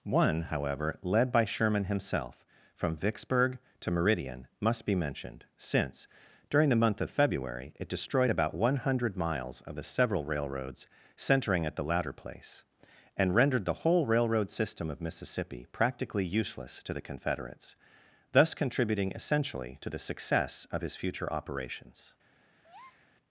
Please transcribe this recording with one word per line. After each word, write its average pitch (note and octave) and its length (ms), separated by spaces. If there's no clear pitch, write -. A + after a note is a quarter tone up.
One, G#2 400
however, D2 600
led A2+ 280
by A#2 140
Sherman G#2+ 400
himself F2+ 580
from E2 200
Vicksburg B2 640
to - 100
Meridian, E2+ 560
must A2+ 280
be G#2 80
mentioned, C#2+ 500
since, - 500
during D3+ 200
the B2 60
month A2+ 260
of E2+ 100
February, C2+ 640
it - 120
destroyed B2+ 440
about D#2+ 240
one A#2+ 240
hundred A#2+ 400
miles C#2+ 440
of D2+ 140
the D2+ 80
several A2 400
railroads C2+ 640
centering G#2+ 480
at D#2 100
the D2+ 80
latter D#2+ 300
place, - 500
and F#2 180
rendered B2+ 300
the - 180
whole E3 220
railroad A2+ 440
system G2 400
of D2+ 120
Mississippi E2 720
practically A2+ 520
useless F2 580
to - 100
the C#2+ 80
Confederates, - 720
thus D3+ 220
contributing G#2+ 580
essentially C2+ 680
to - 80
the D#2 100
success - 720
of E2+ 100
his E2 140
future F2+ 360
operations. - 840